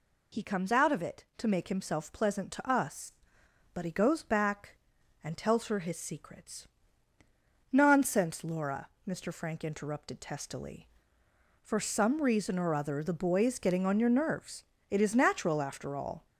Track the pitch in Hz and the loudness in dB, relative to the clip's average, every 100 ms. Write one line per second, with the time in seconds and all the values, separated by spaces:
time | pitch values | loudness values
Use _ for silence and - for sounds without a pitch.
0 | _ _ _ - - 185 190 240 302 247 | _ _ _ -10 -6 -4 2 4 4 2
1 | 160 - _ - 233 180 - 190 - 156 | -4 -10 _ -4 0 0 0 -6 -4 -6
2 | - - 214 202 185 - - 254 151 - | -6 -2 -2 -2 -8 -8 0 0 0 -8
3 | - _ _ _ _ _ _ - 165 165 | -16 _ _ _ _ _ _ -8 -6 2
4 | 226 320 - 208 208 202 - _ _ _ | 2 2 2 2 2 -2 -12 _ _ _
5 | _ _ 156 165 214 226 - 208 170 165 | _ _ -10 -4 2 2 0 -4 -4 -8
6 | - 156 - - - - - _ _ _ | -10 -12 -14 -20 -18 -18 -18 _ _ _
7 | _ _ _ _ _ _ _ 262 285 285 | _ _ _ _ _ _ _ 6 8 8
8 | 277 214 170 - 165 165 143 139 - _ | 6 2 0 -4 -6 -4 -4 -6 -10 _
9 | - 180 - - 165 160 156 156 147 147 | -8 -6 -8 -8 -8 -6 -6 -6 -8 -8
10 | - 127 - 143 - 127 143 - - _ | -10 -14 -10 -10 -8 -10 -10 -14 -20 _
11 | _ _ _ _ _ _ - 214 - - | _ _ _ _ _ _ -4 -2 -2 2
12 | 214 311 269 220 - 180 175 147 147 139 | 2 4 2 2 0 -2 0 0 -2 -4
13 | 156 165 180 185 240 - 196 180 185 202 | -4 -2 0 2 2 2 0 2 2 2
14 | 240 247 311 - - - _ _ _ 196 | 4 2 2 -4 -8 -18 _ _ _ 2
15 | 208 226 320 403 180 151 139 - 143 143 | 4 6 4 2 0 0 -2 -6 -8 -6
16 | 123 165 _ | -6 -10 _